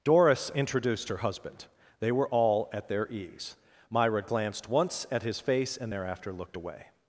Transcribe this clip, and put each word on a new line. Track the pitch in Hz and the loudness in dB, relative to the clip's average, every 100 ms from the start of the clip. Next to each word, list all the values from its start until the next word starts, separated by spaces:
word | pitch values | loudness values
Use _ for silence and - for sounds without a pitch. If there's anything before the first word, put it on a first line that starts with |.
Doris | 147 165 165 131 - | 6 6 8 4 0
introduced | 139 135 135 123 110 - | -2 0 0 0 0 -4
her | 95 | -2
husband. | 110 92 - - - _ _ _ | -2 -2 -12 -14 -20 _ _ _
They | 110 | -2
were | 123 139 | 0 2
all | 123 113 104 - | 4 4 2 0
at | 104 - | -6 -4
their | 104 107 | -4 -2
ease. | 110 87 76 - - _ _ _ | -6 -10 -12 -16 -16 _ _ _
Myra | 117 113 107 | 2 2 2
glanced | 98 117 107 98 - | 0 -2 -2 -4 -2
once | 131 180 - - | 0 0 -4 -4
at | 120 | -4
his | 117 104 | -4 -4
face | - 131 131 - | 0 0 0 -6
and | 117 | -6
thereafter | 98 92 90 101 | -6 -6 -6 -8
looked | 90 87 | -10 -10
away. | 90 85 76 - _ | -10 -10 -12 -20 _